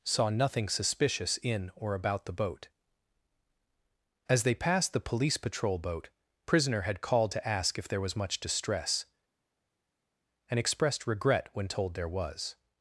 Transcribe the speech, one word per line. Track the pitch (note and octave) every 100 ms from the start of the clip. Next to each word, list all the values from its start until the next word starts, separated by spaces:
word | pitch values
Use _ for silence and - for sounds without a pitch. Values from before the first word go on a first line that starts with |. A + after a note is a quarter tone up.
Saw | - - A2
nothing | A2 C#3 B2 G2+
suspicious | - G2+ - C#3 - F2+ -
in | B2+ G#2+ F#2
or | - G#2+
about | G2 G#2 G2+
the | -
boat. | F2+ G2+ D2+ - _ _ _ _ _ _ _ _ _ _ _ _ _ _ _ -
As | B2+
they | A#2+
passed | A#2 E3+ F#3 -
the | C3+
police | - A#2 D3 -
patrol | A#2+ - G#2+ F#2
boat, | F2 E2 - _ _ _
prisoner | - E3+ C#3 A2
had | F#2+ F#2+
called | - A#2+ A2
to | - A#2
ask | G2+ F2+ -
if | -
there | G2+
was | F#2+
much | G#2 G2 -
distress, | G2+ - - F#2+ D2 - - _ _ _ _ _ _ _ _ _ _ _ _ _ _
and | A#2+
expressed | - - D3+ - -
regret | G#2+ C#3 A#2+ -
when | G#2 G2
told | - F#2+ F2
there | E2+
was. | F#2+ D#2+ D#2 - - _ _